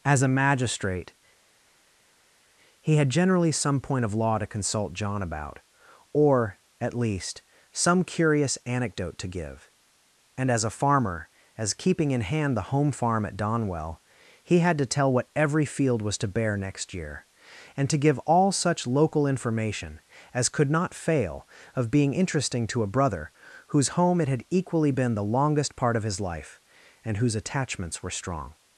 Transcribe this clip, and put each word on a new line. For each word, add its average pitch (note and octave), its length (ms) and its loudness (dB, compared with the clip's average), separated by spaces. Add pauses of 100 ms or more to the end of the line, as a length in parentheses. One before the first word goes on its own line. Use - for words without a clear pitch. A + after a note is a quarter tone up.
As C#3 200 4
a C3+ 40 4
magistrate, B2+ 840 0 (1700)
he D#3 180 2
had D3 120 4
generally F3 420 4
some C#3 300 0
point C3 240 0
of G2+ 80 -4
law A2 240 2
to G#2 80 -2
consult G2+ 480 -4
John G2+ 300 -4
about, D2+ 360 -8 (540)
or, C3+ 460 4 (200)
at B2 140 -4
least, A2 480 -4 (300)
some F3+ 320 2
curious D3+ 640 0
anecdote B2 540 -4
to - 80 -8
give; D#2 440 -10 (640)
and C3 140 0
as A2+ 120 2
a A2 120 -4
farmer, B2 540 0 (280)
as G#2+ 160 -4
keeping E3+ 380 0
in B2+ 100 0
hand C#3 340 0
the F#2+ 140 -4
home C#3+ 220 2
farm A2+ 340 -2
at F#2 120 -8
Donwell, G2 680 -4 (400)
he F3 160 4
had E3+ 180 4
to C#3+ 80 0
tell C3+ 260 2
what B2 240 0
every D3+ 300 2
field B2 380 0
was G#2 160 -2
to A2+ 80 -2
bear G#2+ 300 0
next F#2+ 360 -8
year, D2+ 320 -12 (500)
and C#3 140 -2
to D#3 80 2
give C#3+ 220 4
all F#3 320 4
such - 340 -2
local D3 400 2
information A2 760 -4 (300)
as B2 160 0
could C#3+ 220 0
not E3 240 0
fail G#2 540 -2 (280)
of A#2+ 140 -2
being C#3+ 240 4
interesting B2+ 540 0
to A#2 160 -2
a G2 100 -4
brother G#2 380 0 (380)
whose - 280 2
home F3+ 240 4
it D3 60 0
had C3 240 -2
equally E3 400 2
been B2 260 2
the G2+ 80 -2
longest C#3 540 0
part A#2 180 2
of G#2+ 80 0
his G2+ 160 -4
life, E2+ 400 -8 (420)
and A2 140 -4
whose A2 200 0
attachments G#2+ 680 -6
were F2+ 60 -6
strong. D2+ 460 -8 (220)